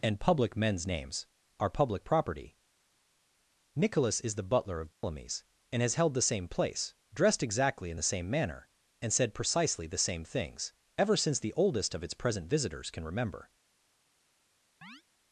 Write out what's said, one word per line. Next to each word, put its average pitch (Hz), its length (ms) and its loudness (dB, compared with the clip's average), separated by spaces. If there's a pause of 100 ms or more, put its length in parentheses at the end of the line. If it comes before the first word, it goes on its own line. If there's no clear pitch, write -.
and 104 160 2
public 135 380 4
men's 104 300 2
names 71 400 -4 (320)
are 101 100 2
public 113 340 2
property) 80 540 -2 (1160)
Nicholas 139 440 2
is 107 180 -4
the 101 80 -4
butler 95 340 0
of 80 100 -6
Bellamy's, - 540 -6 (280)
and 120 100 0
has 120 140 2
held 165 180 2
the 127 80 2
same 98 260 0
place, - 460 -2 (220)
dressed 208 260 4
exactly 120 480 0
in 82 80 -4
the 82 60 -4
same 90 280 -2
manner, 107 380 -2 (320)
and 113 140 -2
said 113 200 2
precisely 127 520 0
the 85 120 -4
same 82 280 0
things, 78 480 -6 (240)
ever 202 180 4
since 151 240 0
the 107 140 -2
oldest 156 400 2
of 85 100 -4
its - 100 -8
present 101 360 -2
visitors 95 400 -2
can 80 160 -8
remember. 98 440 -4 (1800)